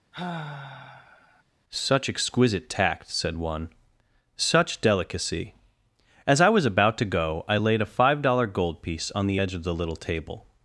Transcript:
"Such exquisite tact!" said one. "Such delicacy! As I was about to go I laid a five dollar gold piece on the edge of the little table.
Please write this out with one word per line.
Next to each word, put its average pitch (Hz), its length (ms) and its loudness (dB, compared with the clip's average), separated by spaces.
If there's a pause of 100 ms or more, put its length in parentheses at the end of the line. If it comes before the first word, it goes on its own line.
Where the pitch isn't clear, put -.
(1700)
"Such - 380 0
exquisite 117 600 2
tact!" - 420 -2
said 82 280 -4
one. 80 320 -6 (680)
"Such - 440 0
delicacy! 92 760 -2 (680)
As 139 160 4
I 180 80 8
was 214 160 4
about 104 340 4
to 120 60 0
go 82 440 -2
I 107 80 2
laid 110 260 2
a 101 80 -2
five 143 320 2
dollar 127 240 2
gold 92 380 -2
piece 82 300 -6
on 101 120 0
the 98 160 0
edge 95 160 -2
of 87 100 -6
the 87 120 -2
little 82 220 -4
table. - 500 -6 (180)